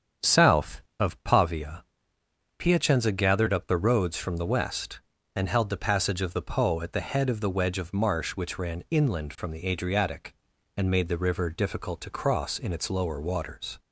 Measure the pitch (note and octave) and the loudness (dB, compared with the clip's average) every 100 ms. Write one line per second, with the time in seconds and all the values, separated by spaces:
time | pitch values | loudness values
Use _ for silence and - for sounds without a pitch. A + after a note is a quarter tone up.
0 | _ _ - - D#3+ D#2 - - - - | _ _ 2 6 8 6 0 -12 -18 -4
1 | F#2+ - - A#2 E2+ E2 D2 D#2+ _ _ | -4 -2 4 4 4 -2 -8 -12 _ _
2 | _ _ _ _ _ _ E3+ F3 - C3 | _ _ _ _ _ _ 2 2 4 4
3 | A2+ G2 G2 G2 A2 F#2 - F2 G2+ A#2+ | 2 2 2 4 4 0 0 2 4 2
4 | F2+ - - E2+ F2 A#2+ - - - - | 2 -2 -4 -4 -2 -2 -2 -6 -10 -14
5 | _ _ _ G2+ F#2+ A#2+ G#2 G2+ - G2+ | _ _ _ -4 0 0 0 -2 0 0
6 | - F#2 F#2 F2+ - - A2 E2 E2 F2+ | 0 -2 -2 -4 -4 0 0 0 -2 -6
7 | - C#3 C3+ A2 G#2 F#2 F#2 F2+ E2+ G2 | -2 -2 0 0 -2 0 0 -2 -4 0
8 | G#2+ E2 - - F2+ - F2 E2+ - D#3 | 0 0 -2 -4 -6 -4 -4 -6 -2 2
9 | D3 F2 D2+ - F2+ D#2+ F#2 F2+ F2+ G2+ | 2 0 -4 -6 -8 -4 -4 -2 0 0
10 | F#2 D2 - _ _ _ _ - F#2+ F#2 | 0 -4 -14 _ _ _ _ -2 2 2
11 | E2+ F2 F2+ F2 F2 D#2 G2+ F2 - E2 | 0 0 0 0 -4 -2 -4 -2 -6 -8
12 | - - C#3 F#2+ C#2+ - A#2 E2 - F#2+ | -8 -4 0 0 -2 -6 -4 -4 -2 -2
13 | F2 D2 D#2+ F2+ - - - - _ | -2 -2 -2 -4 -6 -10 -12 -14 _